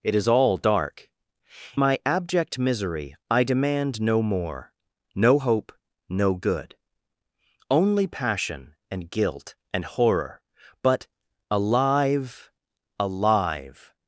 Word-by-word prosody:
It - - 0
is 105 +2 +1
all 120 -4 +5
dark; 105 -10 -1 0.6
my 135 -1 +3
abject 175 -4 0
misery 95 - -2 0.2
I 125 +2 +5
demand 140 -1 0
no 110 0 +2
more: 90 -7 -4 0.4
no 120 +8 +6
hope, 120 -7 0 0.4
no 95 +1 +1
good: 90 - -3 1.0
only 200 +6 +4
passion, 90 - -4 0.2
and 90 -3 -8
guilt, 110 +1 -3 0.2
and - - -1
horror; - - 0 0.4
but 130 0 +2 0.4
alive! 135 +5 +1 0.5
Alive! 95 -8 -1
110 Hz, 100 wpm, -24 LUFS, 95-135 Hz, 1.0 s, no